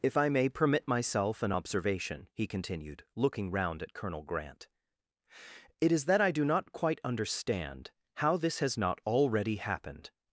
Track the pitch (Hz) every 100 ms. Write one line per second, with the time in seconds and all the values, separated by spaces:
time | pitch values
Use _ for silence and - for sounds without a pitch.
0 | 131 147 147 139 131 - 156 143 - 120
1 | 120 110 101 110 107 92 - 98 95 95
2 | - 73 - - 107 95 - 85 76 73
3 | _ - 135 117 95 95 90 82 87 -
4 | 101 80 76 82 73 - - _ _ _
5 | _ _ _ - - - - _ 165 165
6 | 143 196 196 151 147 170 - - 160 160
7 | 127 117 107 - - 98 73 67 67 _
8 | _ - 151 175 160 - 135 113 92 -
9 | - 123 143 107 110 107 104 87 - 69
10 | - _ _